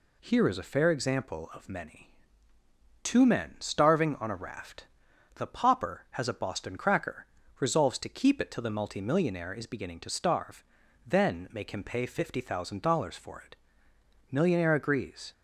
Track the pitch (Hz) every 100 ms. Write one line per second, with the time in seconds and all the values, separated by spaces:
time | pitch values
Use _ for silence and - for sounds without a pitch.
0 | _ _ - 247 160 92 - 135 165 151
1 | 131 131 - 80 82 - - 92 80 -
2 | - _ _ _ _ _ _ _ _ -
3 | - 240 262 143 76 - - - 151 156
4 | 156 127 110 92 - - - - - _
5 | _ _ _ - 120 - 247 254 87 90
6 | _ - 120 - 98 - 104 92 196 185
7 | - - - _ - - 131 160 139 -
8 | 113 - 269 277 - - 117 107 104 104
9 | 98 180 147 92 87 104 113 117 92 85
10 | - - 180 131 - - _ _ _ _
11 | 123 180 190 87 90 107 98 104 - 120
12 | 123 - 165 127 - 92 87 101 160 165
13 | 92 - - - - - _ _ _ _
14 | _ _ _ 127 175 175 165 151 135 139
15 | 82 - - _